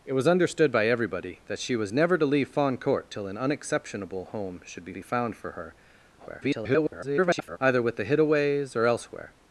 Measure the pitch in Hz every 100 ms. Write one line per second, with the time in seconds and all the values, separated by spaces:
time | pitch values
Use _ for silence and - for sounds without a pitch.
0 | - 135 131 180 165 - 156 117 107 120
1 | 107 87 90 - - 101 - 120 101 120
2 | 170 180 147 143 123 - 139 120 143 104
3 | - - 98 101 131 147 - 151 - 107
4 | 92 95 90 113 95 90 - - 87 95
5 | - 123 120 - 90 85 80 - - -
6 | _ _ - 50 131 113 110 143 151 -
7 | 135 143 180 170 - - 131 123 117 113
8 | 110 151 156 151 143 143 139 117 117 117
9 | - - - _ _